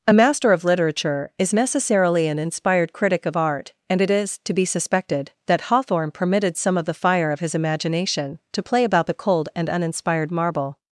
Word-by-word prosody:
A 220 - +8
master 240 +1 +6
of 180 -1 +1
literature 160 -4 0
is 190 +2 0
necessarily 210 - +2
an 150 0 -3
inspired 170 +1 0
critic 190 -4 0
of - - -3
art, 155 -4 -2 0.2
and 185 +1 +1
it 195 - +2
is 200 -1 0
to 210 - -2
be 190 -1 +2
suspected 175 -5 -2
that 175 -2 +3
Hawthorne 185 -11 0
permitted 180 +1 0
some 185 0 +1
of 170 - -2
the 170 - -3
fire 180 -2 +1
of 145 - -4
his 165 -2 -3
imagination 160 -1 -2
to 205 - -3
play 245 +5 +2
about 175 -6 +2
the 170 - -1
cold 170 -7 -1
and 170 -2 -3
uninspired 165 -1 -2
marble. 165 -5 -3
175 Hz, 190 wpm, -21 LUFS, 160-190 Hz, 0.2 s, A